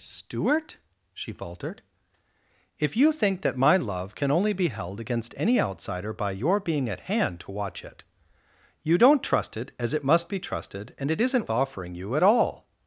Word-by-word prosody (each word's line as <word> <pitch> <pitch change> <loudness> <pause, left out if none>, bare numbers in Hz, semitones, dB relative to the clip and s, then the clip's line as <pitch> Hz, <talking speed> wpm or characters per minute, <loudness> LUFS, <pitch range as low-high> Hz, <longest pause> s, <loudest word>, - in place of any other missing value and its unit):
"Stuart," 310 +1 -2 0.4
she - - -7
faltered, - - -9 1.0
"if 150 +8 -1
you 295 +5 +6
think 200 - 0
that - - +1
my 135 +8 +6
love 100 - -5
can 140 -1 0
only 190 +8 +3
be 185 -4 +1
held 95 -1 -7
against 115 0 -4
any 245 +4 +3
outsider 95 +1 -4
by 105 -2 -3
your 150 - +1
being 150 - -1
at 100 - -5
hand 195 - -1
to - - -12
watch 100 0 -5
it, - - -16 0.8
you 165 +3 +3
don't 270 +6 +7
trust - - 0
it 115 +3 -7
as 120 -1 -2
it 155 -1 -1
must 165 +5 +4
be 195 - -3
trusted 105 - -6
and 140 +2 -2
it 160 - 0
isn't 255 -2 +2
offering 110 -8 -2
you 95 +8 -5
at 155 - +2
all." 215 +5 +3
145 Hz, 185 wpm, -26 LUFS, -, 1.0 s, don't